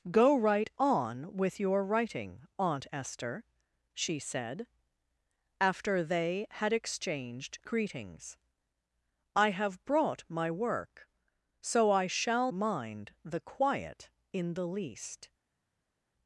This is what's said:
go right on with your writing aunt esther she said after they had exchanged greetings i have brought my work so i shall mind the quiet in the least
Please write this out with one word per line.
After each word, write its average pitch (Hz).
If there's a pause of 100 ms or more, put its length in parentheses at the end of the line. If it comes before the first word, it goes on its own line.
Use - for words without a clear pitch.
go 233
right 214 (100)
on 160
with 190
your 196
writing 156 (100)
aunt 160
esther 135 (500)
she -
said 131 (920)
after 190
they 175
had 214
exchanged 139
greetings 131 (960)
i 208
have 190
brought 269
my 165
work 170 (520)
so 226
i 190
shall 247
mind 135 (100)
the 160
quiet 160 (220)
in 175
the 180
least 175 (960)